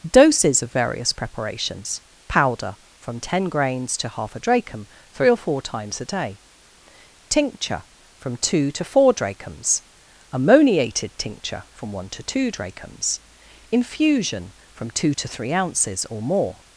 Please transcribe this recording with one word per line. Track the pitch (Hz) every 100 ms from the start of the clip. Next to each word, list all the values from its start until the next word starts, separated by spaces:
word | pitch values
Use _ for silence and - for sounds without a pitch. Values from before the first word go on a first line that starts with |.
| 160
Doses | 254 311 294 160 127
of | 123
various | 131 120 120 120
preparations. | - 113 - 107 104 - 95 104 - - - -
Powder, | 165 135 117 98 98 - -
from | - 117
ten | - 180 185
grains | 151 135 127 127 -
to | 117
half | - 110
a | 117
drachm, | 226 247 - 113 104 - -
three | - 254
or | 233
four | - 139
times | - 113 107 -
a | 123
day; | 196 127 95 - - - - - - - - -
tincture, | 302 285 - - 80 - - - _
from | 131 120
two | - 175 139
to | - 175
four | 269 269
drachms; | - 101 - - 151 - - - - - - -
ammoniated | 131 139 269 285 180 117 - 107 -
tincture, | - - - - -
from | - 107
one | 98 95
to | -
two | - 262 254
drachms; | - 92 - - - - - - - - - -
infusion, | 240 240 - 311 285 180 101 87 - -
from | - 117
two | - 156
to | 139 -
three | - 117
ounces, | 175 180 - - 92 -
or | 110
more. | 117 196 110 85 -